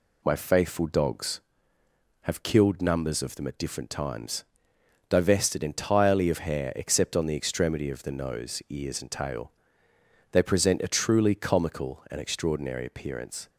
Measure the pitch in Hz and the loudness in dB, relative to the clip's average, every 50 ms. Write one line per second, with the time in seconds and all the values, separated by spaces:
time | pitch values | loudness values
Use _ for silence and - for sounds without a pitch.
0 | _ _ _ _ _ 76 73 - - - 92 92 90 - - - 82 76 - 80 | _ _ _ _ _ -2 -2 -2 0 2 4 4 4 2 -2 -4 -4 0 2 2
1 | 73 67 53 - - - - - _ _ _ _ _ _ _ _ _ _ _ _ | 2 2 -2 -4 -8 -8 -8 -10 _ _ _ _ _ _ _ _ _ _ _ _
2 | _ _ _ _ _ - - - _ - - 110 101 101 92 82 87 87 85 85 | _ _ _ _ _ -6 -6 -6 _ 4 6 6 6 6 4 0 0 0 0 2
3 | 80 78 76 - 69 65 - - 73 65 - _ 82 - - - 64 - - - | 0 -2 -2 -4 -6 -6 -8 -8 -8 -8 -6 _ -8 -6 -6 -10 -10 -8 -6 -6
4 | 73 69 58 55 57 - - - - _ _ _ _ _ _ _ _ _ _ _ | -6 -6 -6 -8 -10 -10 -10 -10 -10 _ _ _ _ _ _ _ _ _ _ _
5 | _ _ - 90 87 98 101 - - - - 82 78 73 - - - - 101 101 | _ _ 4 4 6 6 4 4 4 -2 -2 -2 -4 -4 -6 -8 -2 2 4 4
6 | 101 98 98 98 90 85 80 - - 90 73 73 69 65 - - - - - - | 6 6 4 4 2 2 0 -2 -4 -4 -4 -2 -4 -4 -6 -8 -2 0 2 2
7 | 90 - - 87 80 78 78 69 - - - - 90 80 80 73 73 71 67 65 | 2 2 0 -2 0 0 -4 -2 -4 -4 0 0 0 0 0 -2 -4 -4 -6 -6
8 | - 71 69 67 67 65 60 57 60 - - - - _ - 71 69 67 64 - | -8 -8 -6 -6 -6 -6 -6 -8 -8 -8 -10 -12 -10 _ -8 -6 -6 -6 -6 -8
9 | 65 62 - - 71 69 64 57 57 - _ _ _ _ _ _ _ _ _ _ | -10 -10 -8 -6 -6 -6 -6 -8 -10 -12 _ _ _ _ _ _ _ _ _ _
10 | _ _ _ _ _ _ - 90 90 - 98 90 - 95 90 - - 90 - - | _ _ _ _ _ _ 4 4 4 6 2 4 4 4 2 2 0 -2 -2 -2
11 | - - 113 110 107 104 101 - - - 98 90 82 80 - - 69 65 67 - | 2 4 4 4 4 4 2 0 0 2 2 2 2 0 -4 -6 -8 -8 -8 -14
12 | - - - 73 69 - - - - 82 76 73 71 65 64 64 62 62 _ - | -14 -12 -10 -10 -6 -6 -6 -2 -2 -2 -2 -2 -4 -6 -6 -6 -8 -10 _ -10
13 | - - 65 60 60 52 - - - _ _ | -10 -8 -8 -8 -10 -10 -12 -16 -16 _ _